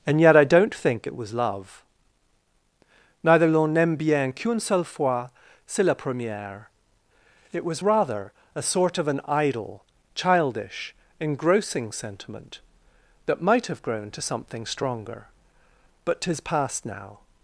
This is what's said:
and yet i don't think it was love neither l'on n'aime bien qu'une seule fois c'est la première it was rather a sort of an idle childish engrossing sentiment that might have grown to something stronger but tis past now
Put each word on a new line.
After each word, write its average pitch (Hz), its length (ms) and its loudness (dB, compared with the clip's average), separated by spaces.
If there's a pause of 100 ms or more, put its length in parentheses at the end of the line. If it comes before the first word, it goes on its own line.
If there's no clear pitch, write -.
and 151 140 2
yet 160 160 10
i 151 80 10
don't 170 300 6
think 120 340 -2
it - 120 -8
was 110 160 -10
love 98 500 -6 (1400)
neither 165 300 6
l'on 156 220 2
n'aime 165 240 2
bien 147 340 0
qu'une 226 300 -4
seule 180 240 0
fois 127 420 -2 (400)
c'est - 160 -2
la 165 100 4
première 107 760 -8 (800)
it 170 140 -6
was 165 180 -6
rather 160 500 0 (240)
a 151 60 -6
sort 180 380 0
of 160 100 -2
an 143 180 -2
idle 131 600 -2 (300)
childish 139 760 0 (280)
engrossing 151 720 0
sentiment - 680 -14 (680)
that - 160 -2
might 214 260 2
have - 140 -10
grown 107 300 -6
to - 100 -14
something 117 460 -8
stronger 113 600 -8 (760)
but 170 180 -4
tis 165 180 -4
past - 440 -4
now 101 360 -14 (240)